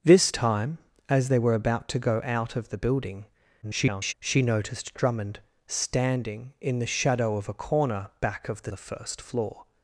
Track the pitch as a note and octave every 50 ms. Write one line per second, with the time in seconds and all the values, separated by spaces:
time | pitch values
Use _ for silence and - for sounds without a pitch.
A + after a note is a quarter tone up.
0 | _ D#3 F3 F#3+ - - - - B2 A#2 A2 G#2 G#2+ C#3 E3 - _ _ _ _
1 | _ - C#3 C3+ B2+ C3 C3+ A#2+ A#2 A#2+ A2+ G#2+ G#2+ A#2 A#2 A2 - - - C3
2 | A#2+ B2 A2 A2 - C3 A#2+ A#2 A2+ A2+ - A#2+ G#2+ - - G2+ - A#2 C3+ C3+
3 | B2+ - G2 G2 G#2 _ _ _ _ _ _ _ - G#2+ G#2 - - B2 G2+ G2
4 | F#2+ - - _ - - - C#3 B2+ A#2+ A2+ G#2+ G2+ - - - - - _ -
5 | - B2+ A#2 A2+ G#2 G2+ G2+ - _ _ _ _ _ - - - - - - C3
6 | B2+ B2+ C3 B2+ A#2 A2 G#2 A2 A#2+ C3 _ _ - D3 B2 B2 A#2 A2+ - -
7 | - D3 B2+ A#2+ A#2 A2 G#2 G#2 G2+ - G2+ - - - D3+ D3+ D3 B2+ G#2+ G2
8 | G2 - _ _ - G#2+ G2+ - - - A2 - - A2+ G#2+ - - - - -
9 | G#2+ - - - - - - A#2+ A2 G#2 - - - _ _ _